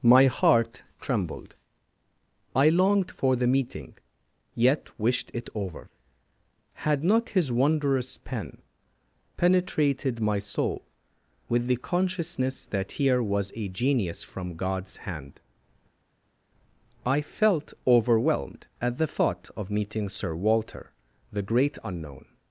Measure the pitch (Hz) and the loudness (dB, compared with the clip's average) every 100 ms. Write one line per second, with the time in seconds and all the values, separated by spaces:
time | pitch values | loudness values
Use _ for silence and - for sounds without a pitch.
0 | 117 127 135 - 180 120 113 - - _ | 6 6 4 2 4 4 2 -10 -20 _
1 | - 117 85 69 - - _ _ _ _ | -4 -2 -2 -6 -12 -20 _ _ _ _
2 | _ _ _ _ _ 127 151 170 190 202 | _ _ _ _ _ 2 2 4 2 2
3 | 185 - 135 127 123 135 127 - - - | 0 -2 0 2 2 2 0 -8 -10 -18
4 | _ _ _ _ _ - 120 151 - - | _ _ _ _ _ 2 2 2 -6 -2
5 | 110 127 - 117 - 104 95 76 - _ | 0 0 -4 -8 -6 -6 -6 -8 -14 _
6 | _ _ _ _ _ _ _ - 151 143 | _ _ _ _ _ _ _ -8 -2 0
7 | 165 220 226 196 139 120 139 156 143 135 | 2 0 2 -2 0 2 2 2 2 0
8 | 123 - - 123 80 - _ _ _ _ | -2 -6 -6 -6 -6 -10 _ _ _ _
9 | _ _ _ - 180 185 180 - 143 131 | _ _ _ 0 2 2 0 0 0 0
10 | 135 117 107 104 - - 120 82 _ _ | -4 0 0 0 -2 -2 -2 -4 _ _
11 | _ _ _ _ _ 120 120 123 - 175 | _ _ _ _ _ -2 0 -2 0 0
12 | 185 180 160 - 131 - - 101 95 - | 0 -2 -4 -2 -2 -2 -2 -4 -4 -2
13 | 135 127 110 101 98 117 101 92 127 135 | 0 2 0 0 -2 -4 -6 -2 0 0
14 | 90 82 - - 90 82 95 95 92 - | -2 -6 -8 -6 -6 -4 -2 -2 -4 -8
15 | - 82 69 - _ _ _ _ _ _ | -6 -8 -8 -16 _ _ _ _ _ _
16 | _ _ _ _ _ _ _ _ _ _ | _ _ _ _ _ _ _ _ _ _
17 | 120 143 - - 214 165 - - - 120 | -2 -2 -2 0 2 2 -4 -4 4 4
18 | 117 113 139 107 67 - - _ 123 127 | 6 2 2 0 -4 -12 -20 _ -4 -2
19 | 156 - 151 90 - - 98 104 101 107 | -4 0 0 0 -10 -8 -4 -2 -2 -4
20 | 101 - 95 82 104 113 - - - _ | -2 -2 -2 0 2 0 -2 -12 -16 _
21 | _ _ _ 101 101 117 143 - 107 90 | _ _ _ -6 0 2 0 -2 -6 -6
22 | 76 67 - _ _ | -6 -10 -18 _ _